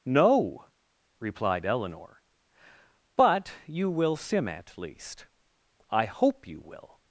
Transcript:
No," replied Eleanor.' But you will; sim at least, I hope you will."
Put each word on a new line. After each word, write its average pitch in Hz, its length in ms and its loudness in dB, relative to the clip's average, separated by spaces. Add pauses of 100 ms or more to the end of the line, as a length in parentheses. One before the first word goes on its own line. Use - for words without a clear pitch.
No," 143 600 4 (540)
replied 98 460 -4
Eleanor.' 92 560 -6 (920)
But 196 380 4 (140)
you 175 220 -4
will; 160 260 0
sim 160 320 -2
at 82 300 -10
least, - 500 -14 (640)
I 110 160 2
hope - 420 0
you 76 120 -12
will." - 400 -20 (100)